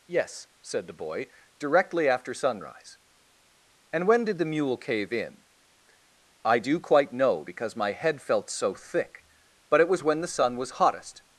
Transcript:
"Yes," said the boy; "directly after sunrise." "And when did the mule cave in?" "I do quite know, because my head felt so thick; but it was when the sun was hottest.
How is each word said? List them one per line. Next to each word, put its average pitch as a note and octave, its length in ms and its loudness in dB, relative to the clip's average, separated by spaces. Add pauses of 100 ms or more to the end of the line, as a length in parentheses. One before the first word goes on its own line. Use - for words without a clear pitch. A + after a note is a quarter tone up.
"Yes," - 400 -2 (140)
said G2 260 -6
the F#2 60 -16
boy; E2 340 -8 (320)
"directly E3 500 2
after B2 240 0
sunrise." G#2 640 -6 (960)
"And E3+ 140 0
when A#3 180 4
did G3+ 120 -2
the E3 80 0
mule D3+ 320 -2
cave G#2+ 360 -4
in?" F#2+ 300 -8 (1000)
"I A2+ 160 4
do C#3 200 -2
quite C#3+ 340 4
know, A#2 320 2
because G2+ 320 -8
my G#2 160 -2
head D3+ 300 -4
felt G#2+ 280 -2
so G2+ 240 -2
thick; - 520 -8 (420)
but D3+ 120 6
it E3+ 80 6
was F3 160 0
when D#3 180 2
the F3 60 -6
sun B2 280 0
was B2+ 160 -6
hottest. B2 500 -2 (160)